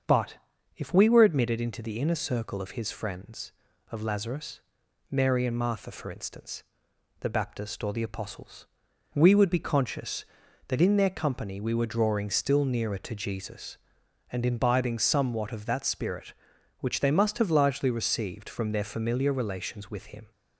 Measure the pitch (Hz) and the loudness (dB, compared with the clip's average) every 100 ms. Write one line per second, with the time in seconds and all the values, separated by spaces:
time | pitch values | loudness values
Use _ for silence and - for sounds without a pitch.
0 | - 127 104 - _ _ _ - 147 175 | 4 2 2 -12 _ _ _ -12 2 4
1 | 220 233 214 147 120 117 120 113 113 110 | 8 8 8 6 2 0 -2 -4 -6 -2
2 | 147 165 - 123 113 98 95 - 110 - | -2 -2 -2 -2 -2 -6 -4 -6 -6 -4
3 | 107 92 98 113 - _ _ _ _ 110 | -6 -6 -10 -14 -16 _ _ _ _ -4
4 | 110 104 107 143 - - _ _ _ _ | -2 -2 -4 -6 -8 -16 _ _ _ _
5 | _ 139 131 127 123 120 120 113 - - | _ 0 2 2 0 0 -2 -4 -8 -10
6 | 98 87 - - - - _ _ _ _ | -10 -8 -10 -12 -12 -14 _ _ _ _
7 | _ _ 113 110 101 - 104 - 104 107 | _ _ -2 -2 -2 -6 -10 -6 -4 -2
8 | 113 - 101 - - - - _ _ _ | -4 -6 -8 -10 -16 -20 -20 _ _ _
9 | _ 143 170 202 190 175 - 143 127 - | _ 6 8 8 4 2 2 0 0 -6
10 | - - - _ _ _ - 127 185 208 | -8 -10 -12 _ _ _ -6 2 4 4
11 | 196 185 147 127 101 98 110 117 117 117 | 2 0 -2 -2 -6 -4 -2 0 0 2
12 | 110 104 101 - - 143 139 123 113 98 | 2 2 0 -2 2 2 2 0 0 -4
13 | - 107 107 95 - - - - _ _ | -6 -6 -4 -4 -8 -14 -16 -16 _ _
14 | _ _ _ 123 123 120 123 127 123 113 | _ _ _ -2 0 2 2 2 0 -2
15 | - 147 131 113 104 107 104 131 - - | 0 2 0 -2 -4 -6 -4 -4 -4 -4
16 | 110 90 - - _ _ _ _ 131 - | -4 -4 -10 -20 _ _ _ _ -4 0
17 | 139 156 208 - 196 156 143 131 135 117 | 2 4 2 2 2 4 4 2 -2 0
18 | - - 101 95 - - 110 107 101 113 | -2 -2 -4 -6 -12 -4 -2 -2 -2 -4
19 | 113 123 143 135 110 95 - 107 101 98 | -2 0 0 0 -2 -4 -8 -10 -8 -10
20 | - - 107 _ _ | -10 -16 -16 _ _